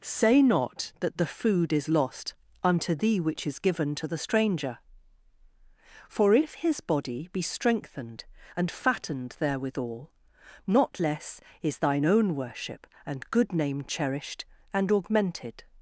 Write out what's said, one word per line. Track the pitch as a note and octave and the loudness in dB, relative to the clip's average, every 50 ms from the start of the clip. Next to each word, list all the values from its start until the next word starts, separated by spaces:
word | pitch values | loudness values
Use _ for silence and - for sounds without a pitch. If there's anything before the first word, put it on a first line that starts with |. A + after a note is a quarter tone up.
| - | -10
'Say | - - - A3 A3 A#3+ C#4+ | -10 -2 2 4 6 6 8
not | C#4 B3+ G3+ C#3+ B2+ - - - - - - _ | 6 6 4 4 0 -2 -6 -10 -12 -12 -6 _
that | - E3+ - | -4 -4 0
the | - E3+ | -2 -2
food | - - - - A3+ G3+ F3 E3+ - | -2 -2 -2 0 2 2 2 2 2
is | D#3 D3 C3+ | 0 -2 0
lost | D3+ D#3+ D#3+ C3+ B2+ - - - - - _ _ _ - _ - | 2 2 2 2 0 -4 -12 -14 -14 -14 _ _ _ -12 _ 2
unto | F3+ F3 E3+ - - E3+ | 2 2 2 0 0 0
thee | C#3+ G#3+ A3 A3 F#3+ | 0 2 2 2 2
which | D#3+ D#3 D#3+ - - | 0 -2 -2 -2 -6
is | D3+ - - | -6 -6 0
given | - F#3+ F3 - D3+ D3 D3 | -2 -2 0 0 -2 -2 -2
to | - - | -4 -6
the | D3 - | -6 -6
stranger; | - - - - A3 A3 G#3+ F#3 C#3+ - C3 A2+ - _ - - - _ - _ _ _ _ _ _ - - _ _ - - - _ _ - - - - _ | -6 -4 0 2 2 2 2 0 0 -2 -6 -8 -10 _ -20 -20 -20 _ -20 _ _ _ _ _ _ -20 -20 _ _ -20 -20 -20 _ _ -20 -20 -20 -20 _
for | - - G#3 G3+ G#3 | 0 2 4 6 6
if | C4+ D#4 - - | 4 4 2 -4
his | - - E4+ D4+ - | -2 0 0 0 0
body | _ - D#3+ C#3+ - - A#2+ B2 E3 - | _ 0 0 0 0 -4 -8 -8 -8 -6
be | - F#3 | -6 -6
strengthened | E3+ - - - - A#3+ A#3 G#3+ - - _ C#3+ A#2+ A2+ A2+ A2 - - - - - - - | -4 -4 -8 -2 0 0 0 0 -4 -8 _ -12 -10 -10 -12 -16 -18 -20 -20 -20 -20 -10 -4
and | - F3+ E3+ | -2 -2 -2
fattened | - - - C4 B3 - - - D3+ C3 B2+ B2 - _ | -4 -2 0 0 0 0 -6 -8 -6 -6 -6 -10 -6 _
therewithal, | D#3 D3 C#3 C3 C3 C3 - C#3 B2+ A#2 A#2 A#2 C#3+ - _ _ _ _ _ _ - - - - _ | -2 -2 -2 -2 -6 -6 -4 -4 -6 -4 -6 -10 -14 -18 _ _ _ _ _ _ -20 -20 -20 -10 _
not | - F#3+ C4 - - - - | 2 4 4 4 2 0 -2
less | F3 D3+ D3+ D3+ - - - - - - - _ | -2 -2 -2 -4 -8 -16 -18 -18 -20 -20 -16 _
is | - D3+ C#3 - | -4 -4 -2 0
thine | - C#3+ C#3+ C#3+ C#3+ | 0 0 2 2 4
own | D#3+ G3 A3+ A3 G3 D#3 | 4 4 4 4 2 0
worship | C#3 C3 A#2 - - - - B2 - - _ _ - - | -4 -6 -8 -8 -12 -12 -12 -12 -14 -16 _ _ -14 -8
and | - C#3 C3 - _ | -8 -8 -8 -8 _
good | - A#3 A#3+ - | 2 2 2 2
name | F3+ D#3+ D3 C#3+ C#3 C#3+ | 0 0 0 0 -2 -4
cherished | C3+ - - - D3+ C3+ C3+ D3 - - - - - _ - _ _ - | -6 -6 -4 -2 -2 -2 -2 -4 -6 -10 -14 -14 -16 _ -20 _ _ -4
and | - G3 G3 F#3+ | -2 -2 2 2
augmented.'" | G#3+ G3+ F3 - G#3+ G#3+ G3+ F#3 - - - A#2 - - - - - - | 2 0 2 2 2 2 2 0 -4 -6 -12 -12 -14 -14 -20 -20 -20 -20